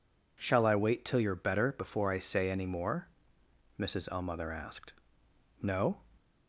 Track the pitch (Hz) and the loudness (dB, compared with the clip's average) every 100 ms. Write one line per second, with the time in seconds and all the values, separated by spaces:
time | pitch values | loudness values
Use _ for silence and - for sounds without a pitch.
0 | _ _ _ _ - 127 110 104 107 117 | _ _ _ _ 2 4 6 4 2 0
1 | - 127 104 92 101 95 127 - - 110 | 0 0 0 0 0 2 0 -2 -6 -2
2 | 98 95 - 101 92 95 92 87 90 160 | 0 0 0 0 0 0 -2 -2 -2 -4
3 | - _ _ _ _ _ _ - 98 95 | -6 _ _ _ _ _ _ -6 -4 -4
4 | - 92 90 82 80 78 71 - - - | -4 -4 -4 -4 -4 -6 -10 -14 -16 -20
5 | _ _ _ _ _ _ 101 92 123 208 | _ _ _ _ _ _ -2 0 0 -2
6 | - - _ _ | -14 -20 _ _